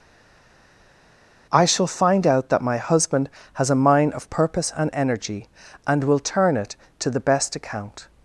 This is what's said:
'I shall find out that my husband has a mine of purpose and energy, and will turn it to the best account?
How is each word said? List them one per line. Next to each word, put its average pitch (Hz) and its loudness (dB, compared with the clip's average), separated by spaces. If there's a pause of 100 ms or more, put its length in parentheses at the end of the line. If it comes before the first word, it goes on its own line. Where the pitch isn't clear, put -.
(1500)
'I 160 6
shall 180 0
find 185 2
out 131 2
that - 2
my 123 -2
husband 143 0 (240)
has 135 -2
a 131 2
mine 143 4
of - -14
purpose 160 -2
and 156 -2
energy, 113 -4 (380)
and 143 0
will 143 2
turn 180 0
it 101 -6 (240)
to - -2
the 123 -2
best 139 0
account? - -12 (160)